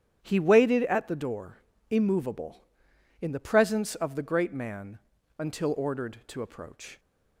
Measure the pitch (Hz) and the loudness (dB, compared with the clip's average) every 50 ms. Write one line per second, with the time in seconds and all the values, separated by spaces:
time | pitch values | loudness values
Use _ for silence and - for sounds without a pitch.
0 | _ _ _ _ _ - 196 196 160 160 208 226 254 233 247 247 240 - 185 220 | _ _ _ _ _ 0 0 2 6 8 8 8 8 6 2 2 2 2 0 -2
1 | - - 170 147 143 131 113 101 92 92 - - _ _ _ _ _ _ 220 220 | -2 -4 -6 -4 -4 -4 -4 -6 -8 -14 -18 -20 _ _ _ _ _ _ 0 2
2 | 214 196 196 185 135 127 110 - 80 78 - - _ _ _ _ _ _ _ _ | 2 2 2 0 0 -4 -8 -8 -10 -12 -12 -18 _ _ _ _ _ _ _ _
3 | _ _ _ _ - 160 135 135 _ - - 220 220 - 220 214 214 - - - | _ _ _ _ -6 -6 -6 -6 _ 4 6 6 6 6 2 -2 -2 -4 -4 -4
4 | 165 147 139 151 147 139 160 170 175 - 135 135 123 113 104 101 98 98 104 - | -4 -4 -4 -6 -4 0 0 0 0 0 -4 -6 -6 -6 -8 -10 -12 -14 -16 -18
5 | _ _ _ _ _ _ _ - 156 156 - - 170 147 151 - 139 143 135 131 | _ _ _ _ _ _ _ -8 -6 -6 -4 -4 -2 -2 -2 -2 -2 -4 -4 -4
6 | 123 117 110 113 _ - - 131 117 - - - 87 76 - - - - - _ | -6 -8 -10 -14 _ -14 -10 -10 -10 -10 -10 -16 -16 -16 -16 -18 -18 -18 -18 _
7 | _ _ _ _ _ _ _ _ | _ _ _ _ _ _ _ _